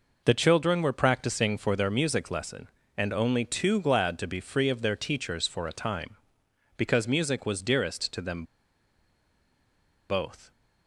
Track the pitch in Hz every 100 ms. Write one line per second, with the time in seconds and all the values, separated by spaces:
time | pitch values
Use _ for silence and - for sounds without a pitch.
0 | _ _ - 117 160 165 165 175 160 -
1 | 131 127 123 - 107 104 104 98 98 107
2 | 156 110 - 82 - - - _ _ -
3 | 101 95 117 123 113 - 185 214 151 120
4 | 90 87 87 90 - 139 135 120 113 101
5 | - 147 - 82 - - 82 - - 92
6 | 78 - _ _ _ _ _ - 113 123
7 | 110 147 147 127 107 98 95 135 87 -
8 | - - 90 85 82 _ _ _ _ _
9 | _ _ _ _ _ _ _ _ _ _
10 | _ 98 78 - - _ _ _